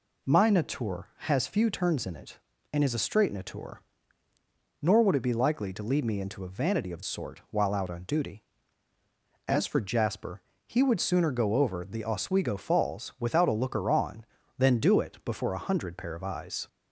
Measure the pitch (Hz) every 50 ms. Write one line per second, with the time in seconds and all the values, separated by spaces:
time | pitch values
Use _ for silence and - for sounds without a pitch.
0 | _ _ _ _ _ 135 139 175 214 226 208 180 147 - - - 120 104 90 87
1 | 90 _ _ _ - - 147 131 - - - 208 226 220 - - 180 175 165 127
2 | - 95 85 76 - - - _ _ _ _ _ _ _ - 147 147 131 117 113
3 | - - - 208 214 - 98 95 92 - - 101 - - - - _ _ _ _
4 | _ _ _ _ _ _ _ _ _ _ _ _ _ _ _ _ - 160 202 233
5 | 226 202 160 131 110 127 120 113 123 147 - - 104 95 95 - 104 110 135 151
6 | 135 113 104 101 95 95 - - 95 90 92 101 131 180 202 160 95 92 85 85
7 | - - - - 80 69 71 - _ _ - 104 104 98 104 101 95 90 87 85
8 | 92 - 147 156 139 82 95 107 _ _ _ _ _ _ _ _ _ _ _ _
9 | _ _ _ _ _ _ _ _ _ - 143 - - - - 139 101 95 117 117
10 | 110 104 - - - 85 87 - _ _ _ _ _ _ - 240 277 269 233 170
11 | - - 175 180 175 156 127 120 113 101 104 127 143 110 92 87 87 92 104 113
12 | 107 117 107 - - - 185 196 165 120 104 98 - - 170 175 104 69 80 110
13 | - - - _ 120 117 - 165 180 151 110 107 123 127 - 110 92 107 135 147
14 | 90 76 - 107 - _ _ _ _ _ _ - 127 135 127 113 117 175 220 120
15 | 82 - - - _ - 110 - 131 110 92 92 - - 190 175 - 107 85 -
16 | - 87 80 85 92 98 87 76 82 90 - - - - _ _ _ _